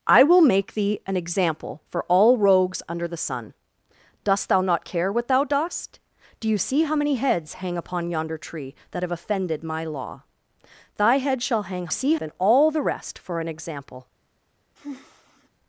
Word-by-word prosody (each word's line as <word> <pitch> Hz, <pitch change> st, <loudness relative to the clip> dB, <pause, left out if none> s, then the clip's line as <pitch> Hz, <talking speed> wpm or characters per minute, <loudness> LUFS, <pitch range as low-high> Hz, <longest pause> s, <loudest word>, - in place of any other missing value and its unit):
I -, -, +9 dB
will 350 Hz, +5 st, +7 dB
make 195 Hz, -, +4 dB
thee 210 Hz, -1 st, -1 dB
an 195 Hz, 0 st, -3 dB
example 170 Hz, -3 st, -2 dB
for -, -, -3 dB
all 210 Hz, +8 st, +5 dB
rogues 185 Hz, -3 st, +3 dB
under 170 Hz, +1 st, -4 dB
the 170 Hz, 0 st, -8 dB
sun. 125 Hz, -8 st, -5 dB, 0.7 s
Dost 195 Hz, -1 st, +1 dB
thou 185 Hz, -, +4 dB
not 175 Hz, -3 st, 0 dB
care 180 Hz, +2 st, -1 dB
what 235 Hz, +2 st, -2 dB
thou 265 Hz, +1 st, +4 dB
dost? 290 Hz, +5 st, -3 dB, 0.4 s
Do 220 Hz, -, -4 dB
you 215 Hz, -1 st, +2 dB
see 275 Hz, -, +1 dB
how 310 Hz, 0 st, -1 dB
many 295 Hz, -1 st, +1 dB
heads 200 Hz, -, -1 dB
hang 180 Hz, -1 st, -5 dB
upon 175 Hz, 0 st, -4 dB
yonder 160 Hz, -1 st, -3 dB
tree 150 Hz, -4 st, -9 dB, 0.2 s
that 180 Hz, -, -5 dB
have 180 Hz, -1 st, -3 dB
offended 175 Hz, -2 st, -3 dB
my 160 Hz, 0 st, -4 dB
law? 150 Hz, -5 st, -7 dB, 0.8 s
Thy 230 Hz, +6 st, +5 dB
head 265 Hz, -2 st, -1 dB
shall 230 Hz, -4 st, 0 dB
hang 180 Hz, -2 st, -6 dB
see 275 Hz, -, +1 dB
than 155 Hz, -, -6 dB
all 255 Hz, +11 st, +5 dB
the 310 Hz, -1 st, -1 dB
rest -, -, -4 dB
for 170 Hz, -2 st, -6 dB
an 165 Hz, -, -4 dB
example!" 145 Hz, -5 st, -9 dB
185 Hz, 175 wpm, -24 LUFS, 165-240 Hz, 0.8 s, I